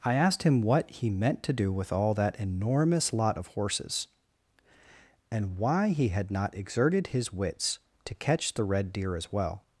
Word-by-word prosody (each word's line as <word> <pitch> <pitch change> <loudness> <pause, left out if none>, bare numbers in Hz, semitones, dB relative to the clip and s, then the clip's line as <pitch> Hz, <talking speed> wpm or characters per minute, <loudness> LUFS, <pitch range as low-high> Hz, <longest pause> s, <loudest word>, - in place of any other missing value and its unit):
I 120 0 +2
asked 185 +7 +4
him 140 -8 +5
what 110 +3 +3
he 115 - -3
meant 105 +7 0
to 150 - 0
do 100 -6 0
with 95 0 -4
all 105 +4 +2
that 105 +3 0
enormous 130 - +2
lot 110 -1 +1
of 90 - -9
horses, 100 +1 -2 1.2
and 100 -5 -3
why 185 - +2
he 145 - +2
had 100 0 -3
not 100 0 -2
exerted 125 - +1
his 125 -3 -2
wits 95 0 -2 0.3
to - - -9
catch 155 +3 +1
the 115 - -1
red 100 -2 -1
deer 95 -2 -4
as 85 +1 -7
well. 100 -1 -3
105 Hz, 185 wpm, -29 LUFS, 95-130 Hz, 1.2 s, him